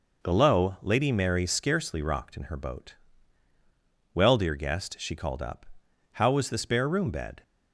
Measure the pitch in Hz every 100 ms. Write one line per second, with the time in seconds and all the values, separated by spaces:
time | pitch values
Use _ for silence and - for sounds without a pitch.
0 | _ _ - 90 147 95 95 92 95 117
1 | 147 110 92 90 90 - - 160 - 80
2 | 76 73 - - 73 73 69 64 - -
3 | _ _ _ _ _ _ _ _ _ _
4 | _ 85 104 127 87 73 71 82 - -
5 | - - 76 65 60 - - - _ _
6 | _ - 120 139 127 113 - 120 139 185
7 | 160 76 55 - _ _ _